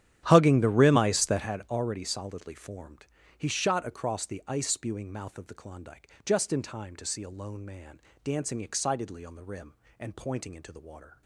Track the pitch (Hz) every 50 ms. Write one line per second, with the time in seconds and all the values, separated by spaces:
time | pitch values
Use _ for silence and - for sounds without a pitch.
0 | _ _ _ _ - - 165 170 156 151 139 127 110 110 104 113 135 151 147 127
1 | 110 104 98 - - - 104 98 - 110 104 95 90 - 120 120 123 117 104 95
2 | 90 - - 101 92 101 95 87 - 82 78 - - - 101 92 80 73 76 -
3 | - _ _ _ _ - _ _ - 147 - - - 202 185 180 - 120 - -
4 | - 120 110 101 - - 107 95 - - 131 143 135 - - - - 117 107 101
5 | 101 92 95 107 98 95 _ - 90 - - - - 101 92 90 85 - - -
6 | - _ - - _ - 208 196 - - 160 139 127 - - 113 104 92 90 -
7 | - - - 110 101 90 92 95 101 104 104 101 101 98 95 92 80 78 80 -
8 | _ - _ _ _ 139 139 151 139 - 127 117 101 - - - - 135 139 120
9 | 113 95 87 85 85 85 85 85 95 98 101 90 78 73 _ _ _ - _ _
10 | 117 113 101 - - 131 131 120 - 101 85 80 78 - 80 78 73 80 78 76
11 | 67 71 - _ _